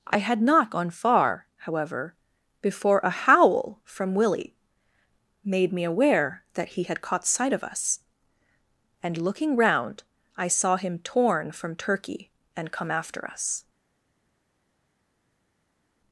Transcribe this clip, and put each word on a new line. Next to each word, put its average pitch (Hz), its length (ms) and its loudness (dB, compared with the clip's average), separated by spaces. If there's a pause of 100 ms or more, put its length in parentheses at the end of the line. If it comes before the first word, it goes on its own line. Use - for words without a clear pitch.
I - 100 2
had 214 240 0
not 269 300 4
gone 175 180 -4
far, 170 580 0 (100)
however, 156 580 -6 (460)
before 202 380 2
a 185 100 0
howl 240 760 4
from 190 320 -6
Willie 208 400 0 (880)
made 185 300 0
me 175 100 -2
aware 170 600 2 (100)
that 170 160 -6
he 180 140 -4
had 180 180 -6
caught - 240 -4
sight 254 280 0
of 196 100 -2
us; - 360 -6 (1000)
and 170 160 -4
looking 202 380 -2
round, 196 480 2 (340)
I 180 100 -4
saw 185 300 2
him 180 220 -4
torn 175 520 0
from 165 240 -10
Turkey - 560 -6 (240)
and 170 160 -8
come 165 200 -6
after - 340 -6
us. - 400 -8 (2500)